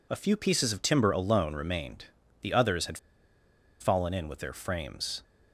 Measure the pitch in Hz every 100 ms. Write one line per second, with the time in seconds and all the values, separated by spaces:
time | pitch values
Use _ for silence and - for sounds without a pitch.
0 | _ 113 196 208 196 170 123 101 - 151
1 | 104 85 92 110 78 73 80 87 65 -
2 | - _ _ _ 101 92 117 87 - 80
3 | _ _ _ _ _ _ _ _ - 92
4 | 87 92 78 69 67 - - 87 69 -
5 | - - _ _ _